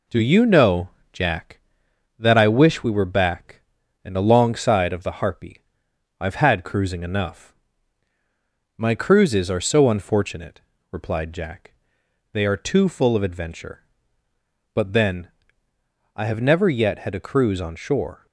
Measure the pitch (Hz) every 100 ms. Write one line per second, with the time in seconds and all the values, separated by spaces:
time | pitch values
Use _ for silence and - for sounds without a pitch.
0 | _ 117 110 190 240 175 113 90 92 _
1 | _ - 87 85 _ - _ _ _ _
2 | _ _ 113 113 107 117 160 - 120 101
3 | 92 95 90 90 - - _ _ _ _
4 | - 92 104 120 117 113 - 104 87 87
5 | 92 - 104 - 85 - _ _ _ _
6 | _ _ 95 - 147 104 - 104 95 87
7 | 87 98 85 - - _ _ _ _ _
8 | _ _ _ _ _ _ _ - 113 113
9 | - 202 190 101 90 90 - 151 135 104
10 | - 104 101 87 80 _ _ _ _ 90
11 | - 85 82 82 80 78 - _ _ _
12 | _ _ _ 107 104 98 - 190 190 -
13 | 127 113 98 87 82 82 - - _ _
14 | _ _ _ _ _ _ _ - 98 113
15 | 104 90 87 _ _ _ _ _ _ _
16 | _ - 110 110 127 170 202 117 104 90
17 | - 104 - 139 120 92 82 82 - 139
18 | 85 - _